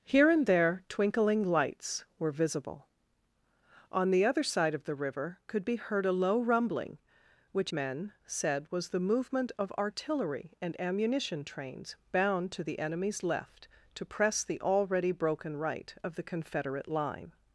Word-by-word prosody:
Here 280 Hz, +3 st, +8 dB
and 320 Hz, -4 st, +6 dB
there 180 Hz, -2 st, +5 dB
twinkling 215 Hz, 0 st, +3 dB
lights 160 Hz, -6 st, 0 dB
were 160 Hz, -2 st, 0 dB
visible. 155 Hz, -1 st, -2 dB, 1.0 s
On 185 Hz, 0 st, +2 dB
the 185 Hz, +2 st, +6 dB
other 280 Hz, +7 st, +3 dB
side 165 Hz, -, +2 dB
of 155 Hz, -, -5 dB
the 155 Hz, -, -4 dB
river 145 Hz, +5 st, -5 dB
could 215 Hz, -3 st, -2 dB
be 240 Hz, +5 st, 0 dB
heard 205 Hz, -3 st, -2 dB
a 190 Hz, -, +4 dB
low 185 Hz, +4 st, +3 dB
rumbling 235 Hz, -1 st, +1 dB, 0.5 s
which 195 Hz, -2 st, -1 dB
men 145 Hz, +6 st, -4 dB
said 145 Hz, -3 st, -1 dB
was 175 Hz, -1 st, -2 dB
the 185 Hz, 0 st, -1 dB
movement 250 Hz, +5 st, 0 dB
of 200 Hz, -1 st, -3 dB
artillery 205 Hz, -, -2 dB
and 175 Hz, -2 st, -6 dB
ammunition 190 Hz, -, 0 dB
trains 135 Hz, -3 st, -10 dB
bound 185 Hz, -1 st, +2 dB
to 180 Hz, -, -6 dB
the 155 Hz, -3 st, -5 dB
enemy's 175 Hz, +7 st, -2 dB
left 175 Hz, -3 st, -4 dB, 0.3 s
to -, -, -7 dB
press 210 Hz, 0 st, +2 dB
the -, -, -5 dB
already 185 Hz, -1 st, +2 dB
broken 160 Hz, -2 st, -2 dB
right 155 Hz, +1 st, -5 dB
of 185 Hz, -5 st, -6 dB
the 175 Hz, -, -6 dB
Confederate 145 Hz, -5 st, -5 dB
line. 150 Hz, -4 st, -3 dB
185 Hz, 155 wpm, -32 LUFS, 160-210 Hz, 1.0 s, Here